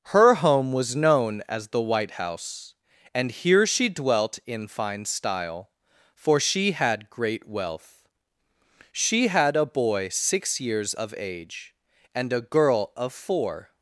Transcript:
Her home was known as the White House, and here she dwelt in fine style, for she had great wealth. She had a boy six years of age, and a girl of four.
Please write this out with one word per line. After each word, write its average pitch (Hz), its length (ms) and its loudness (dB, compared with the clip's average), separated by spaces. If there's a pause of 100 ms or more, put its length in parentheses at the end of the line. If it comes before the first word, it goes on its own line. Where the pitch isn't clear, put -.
Her 233 300 8
home 139 380 2
was 127 220 -2
known 131 520 2
as 107 200 -6
the 120 140 0
White 110 300 0
House, - 640 -8 (400)
and 123 180 -2
here 190 360 4
she 240 220 0
dwelt 127 580 0
in 110 200 -8
fine 104 380 -8
style, 92 640 -6 (460)
for 147 240 2
she 196 320 0
had 113 380 -2
great 113 380 -4
wealth. 92 600 -8 (840)
She 233 360 0
had 151 280 2
a 151 100 4
boy 107 440 0
six - 500 -4
years 107 340 -4
of 107 260 -6
age, 87 560 -12 (400)
and 127 200 -2
a 123 80 0
girl 123 560 2
of 127 160 -6
four. 98 560 -4 (120)